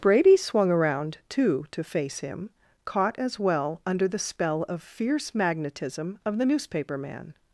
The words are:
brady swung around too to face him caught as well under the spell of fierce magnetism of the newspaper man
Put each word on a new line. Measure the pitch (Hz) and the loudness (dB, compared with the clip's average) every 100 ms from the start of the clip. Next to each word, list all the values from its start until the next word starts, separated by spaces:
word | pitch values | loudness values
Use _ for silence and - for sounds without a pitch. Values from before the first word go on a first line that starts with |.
brady | 196 214 381 | 6 8 8
swung | 381 - 220 190 | 8 6 2 4
around | 170 156 139 151 156 _ | 4 2 0 -6 -10 _
too | - 247 139 151 | 0 2 0 -4
to | - | -8
face | 156 170 139 - | -4 -4 -4 -8
him | 143 - 196 _ _ _ | -10 -10 -12 _ _ _
caught | - 208 196 - | -6 -2 -2 -2
as | 254 - | -6 -2
well | 196 160 143 165 | 0 0 -2 -6
under | - 185 190 | -4 0 0
the | 202 | -2
spell | - - 165 156 | -8 -4 -2 -2
of | - 170 | -4 -8
fierce | - - 233 294 - | -12 -6 -4 -2 -4
magnetism | 220 180 165 147 - 139 - 165 208 | -2 -2 -2 -6 -8 -10 -8 -10 -6
of | 214 214 | -6 -2
the | 262 | 0
newspaper | 294 - 165 143 139 | 0 -2 -6 -6 -8
man | 139 127 160 - _ | -8 -12 -16 -20 _